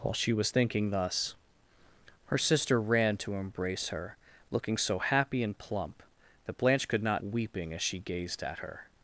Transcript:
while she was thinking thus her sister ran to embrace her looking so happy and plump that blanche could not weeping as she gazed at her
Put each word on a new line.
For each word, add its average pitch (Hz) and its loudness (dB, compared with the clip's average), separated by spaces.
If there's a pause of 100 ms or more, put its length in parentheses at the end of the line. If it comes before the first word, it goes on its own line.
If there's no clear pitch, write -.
while 107 0
she - 0
was 107 2
thinking 107 2
thus 95 -2 (920)
her - 0
sister 139 4
ran 110 4
to 101 -4
embrace 92 -4
her 90 -6 (340)
looking 113 -2
so 92 0
happy 135 2
and 104 -2
plump 92 -6 (440)
that - -6
blanche 131 4
could 110 0
not 107 0
weeping 101 -4
as 82 -6
she 92 -2
gazed 87 -4
at 71 -6
her - -10 (240)